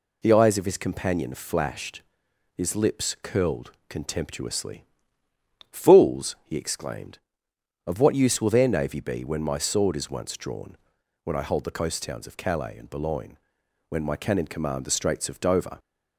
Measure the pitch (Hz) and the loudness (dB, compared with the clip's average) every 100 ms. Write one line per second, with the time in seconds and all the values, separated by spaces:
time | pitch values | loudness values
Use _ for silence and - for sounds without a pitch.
0 | _ _ 113 110 113 101 92 - 92 87 | _ _ 6 8 6 4 -4 -4 -6 -4
1 | 95 87 64 65 - 85 71 - - - | -2 -2 -4 -8 -4 -2 -2 -6 -14 -14
2 | _ _ _ _ _ - 87 104 107 - | _ _ _ _ _ -6 -6 0 -2 -2
3 | - - - 101 87 60 62 _ _ - | -8 -8 -4 -2 -2 -4 -12 _ _ -10
4 | 73 - 76 - 60 - 50 52 _ _ | -6 -6 -8 -10 -8 -8 -8 -16 _ _
5 | _ _ _ _ _ _ - - 156 190 | _ _ _ _ _ _ -20 2 10 10
6 | 85 65 65 - _ 76 - - 71 52 | 10 0 -8 -12 _ -6 -6 -8 -8 -10
7 | 50 - _ _ _ _ _ _ - 92 | -14 -20 _ _ _ _ _ _ -8 4
8 | 143 139 131 - 110 113 131 87 69 71 | 4 6 2 2 2 4 4 2 -2 -6
9 | - 60 64 78 78 71 - 104 101 73 | -8 -8 -6 -4 -2 -4 -2 0 0 0
10 | - 65 52 - - 53 - - _ _ | -6 -8 -10 -10 -10 -10 -12 -20 _ _
11 | _ _ - 73 67 80 - - 82 - | _ _ -6 -4 -2 -4 -4 -4 -4 -4
12 | - 58 - - - 82 57 53 60 73 | -8 -10 -12 -6 -4 -2 -4 -12 -12 -6
13 | 78 76 50 - _ _ _ _ _ 80 | -4 -4 -8 -20 _ _ _ _ _ -4
14 | 76 73 - 101 80 - 76 67 64 - | -4 -4 -2 -2 -2 -4 -4 -4 -4 -2
15 | 87 76 - 69 90 92 - - _ _ | 0 -2 -6 -2 2 2 0 -14 _ _
16 | _ | _